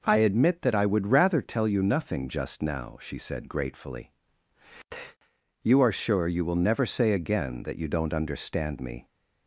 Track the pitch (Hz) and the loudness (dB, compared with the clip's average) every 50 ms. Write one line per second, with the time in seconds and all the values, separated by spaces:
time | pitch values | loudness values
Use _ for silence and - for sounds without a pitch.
0 | - - 214 214 110 107 95 113 135 170 175 _ - 131 110 104 104 101 98 107 | 2 4 4 4 4 4 4 4 4 4 2 _ 0 0 2 2 2 2 2 0
1 | 95 101 123 143 175 190 185 139 - - - 117 110 110 101 98 95 98 123 160 | 2 4 4 4 4 4 2 0 -2 -2 -2 -2 0 2 2 2 2 2 2 0
2 | - - 92 69 67 65 - 76 65 64 - - 80 76 73 67 60 53 55 58 | -2 -4 -4 -4 -4 -4 -4 -4 -4 -6 -6 -4 -4 -2 -2 -4 -8 -10 -14 -16
3 | - - - 62 - - - 62 58 - - 76 69 65 - - - 73 64 60 | -12 -10 -10 -10 -8 -6 -8 -8 -8 -6 -4 -4 -4 -4 -6 -10 -12 -10 -10 -10
4 | 55 _ _ _ _ _ _ _ _ _ _ _ _ - - - - _ - - | -12 _ _ _ _ _ _ _ _ _ _ _ _ -20 -20 -20 -18 _ -14 -14
5 | - - - _ _ _ _ _ _ _ _ _ _ 110 127 139 131 113 98 - | -14 -16 -20 _ _ _ _ _ _ _ _ _ _ 4 4 6 4 2 2 -2
6 | - - 107 92 85 85 87 87 85 82 87 87 87 101 113 - 131 - - - | -2 0 0 2 2 0 0 0 0 0 2 2 2 2 2 2 0 -2 0 0
7 | 120 110 104 92 80 87 104 101 73 65 62 60 53 - - - 80 73 82 82 | 2 2 2 0 0 0 0 0 0 -4 -6 -8 -8 -8 -6 -6 -4 -2 0 0
8 | 80 78 80 78 80 73 71 - - - - 85 78 76 73 64 65 62 60 62 | 0 0 -2 -2 -2 -4 -4 -8 -8 -4 -4 -2 -2 -2 -4 -6 -8 -8 -8 -10
9 | - _ _ _ _ _ _ _ _ | -14 _ _ _ _ _ _ _ _